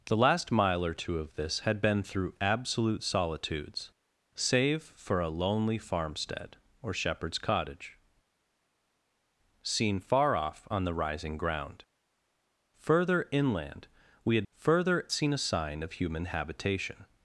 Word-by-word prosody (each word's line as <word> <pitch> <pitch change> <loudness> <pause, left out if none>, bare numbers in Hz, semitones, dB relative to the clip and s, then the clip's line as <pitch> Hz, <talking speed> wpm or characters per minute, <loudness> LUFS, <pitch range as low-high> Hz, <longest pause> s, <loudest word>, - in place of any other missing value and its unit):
The 110 - +1
last 145 +8 +5
mile 95 -6 +4
or 85 - -1
two 85 0 -4
of 80 0 -9
this 75 +1 -1
had 110 -2 0
been 105 -1 +3
through 95 -2 -4
absolute 110 +1 +1
solitudes 80 -5 -2 0.4
save 140 +5 +3
for 105 -11 -3
a 85 -2 -1
lonely 105 +7 0
farmstead, 85 -8 -5 0.3
or - - -5
shepherd's - - -2
cottage, 70 - -3 1.6
seen 105 -4 +2
far 130 +9 +4
off 75 0 -4
on 100 -3 0
the 85 - -1
rising 75 -1 -4
ground, 75 -3 -4 0.9
further 175 +2 +3
inland, 125 - 0 0.4
we 115 +1 +3
had 105 -3 +2
further 175 +3 +3
seen 150 -2 +2
a 140 - 0
sign 75 - -1
of 80 - -7
human 85 -1 -3
habitation. 90 +3 -3
100 Hz, 130 wpm, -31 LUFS, 80-120 Hz, 1.6 s, last